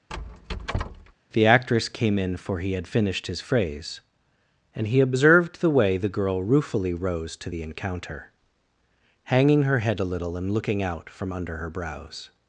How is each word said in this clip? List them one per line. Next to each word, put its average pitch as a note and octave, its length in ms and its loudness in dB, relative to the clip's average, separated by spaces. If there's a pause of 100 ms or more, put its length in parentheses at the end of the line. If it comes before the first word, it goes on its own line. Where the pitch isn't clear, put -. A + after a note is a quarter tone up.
(1300)
The A2 120 6
actress A#2+ 420 4
came G#2+ 300 -2
in F#2 180 -2
for F#2 240 -6
he F#2+ 140 -4
had F#2 120 -6
finished G#2 420 -2
his F2+ 120 -8
phrase, E2 600 -4 (760)
and A2 120 -4
he B2+ 120 2
observed D3+ 600 4
the E3+ 100 2
way G#2 280 4
the G2 100 -2
girl F#2+ 340 0
ruefully G#2 520 0
rose E2+ 440 -4
to - 120 -10
the E2+ 140 -8
encounter, D#2 720 -10 (920)
hanging C#3+ 400 4
her C3+ 160 2
head G#2 200 0
a G2 40 0
little F2 320 -4
and F#2 140 -4
looking G#2 320 -2
out F2 260 -6
from F#2+ 240 -8
under E2+ 260 -6
her E2 120 -8
brows. D#2+ 600 -10 (180)